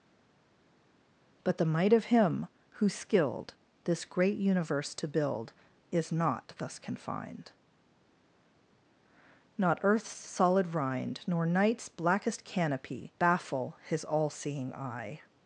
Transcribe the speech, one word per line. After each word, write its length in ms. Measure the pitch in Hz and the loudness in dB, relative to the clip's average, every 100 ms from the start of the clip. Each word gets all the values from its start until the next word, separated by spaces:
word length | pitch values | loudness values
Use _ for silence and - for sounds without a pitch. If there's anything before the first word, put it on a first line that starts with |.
| _ _ _ _ _ _ _ _ _ _ _ _ _ _ | _ _ _ _ _ _ _ _ _ _ _ _ _ _
But 140 | - 180 | -2 2
the 80 | |
might 280 | 160 160 196 | 2 4 6
of 120 | 226 - | 4 6
Him, 400 | 240 185 135 165 _ _ | 6 6 2 -6 _ _
who 160 | - 208 | 0 0
skilled 680 | - - 202 139 - - _ _ _ | 0 2 4 4 -2 -10 _ _ _
This 200 | - 165 | -4 -4
great 340 | - - 185 214 | -2 0 0 2
universe 560 | 196 185 156 143 147 | 2 2 0 -2 -4
to 140 | - 156 | -8 -2
build, 440 | 156 143 113 113 - _ _ _ | 0 0 -2 -8 -16 _ _ _
Is 200 | 175 160 | -2 0
not 420 | 165 165 123 - - | 0 0 -2 -8 -10
thus 200 | - - | -10 -10
confined; 720 | - - - 104 - - - _ _ _ _ _ _ _ _ _ _ _ _ _ _ _ _ _ - - _ - | -10 -8 -6 -8 -8 -14 -18 _ _ _ _ _ _ _ _ _ _ _ _ _ _ _ _ _ -20 -20 _ 0
Not 200 | 180 151 | 2 4
earth's 280 | 196 220 - | 4 2 0
solid 640 | - - - 180 185 180 | -14 -12 2 4 4 2
rind, 460 | 165 135 127 123 - - | 0 -2 -2 -4 -6 -2
Nor 200 | 170 165 | 0 2
night's 420 | 180 214 233 - | 2 2 0 -8
blackest 560 | - 165 196 233 - | -2 0 2 -2 -6
canopy, 680 | - 185 160 135 - 120 - _ | -6 -2 0 -2 -6 -10 -12 _
Baffle 580 | 175 175 - 135 127 - - | 2 2 -2 -4 -4 -8 -4
His 180 | 160 | -4
all 260 | - 156 151 | 0 0 0
seeing 420 | - 147 143 131 | -2 -8 -6 -8
eye. 460 | - 135 117 107 151 - _ | -8 -8 -8 -10 -12 -18 _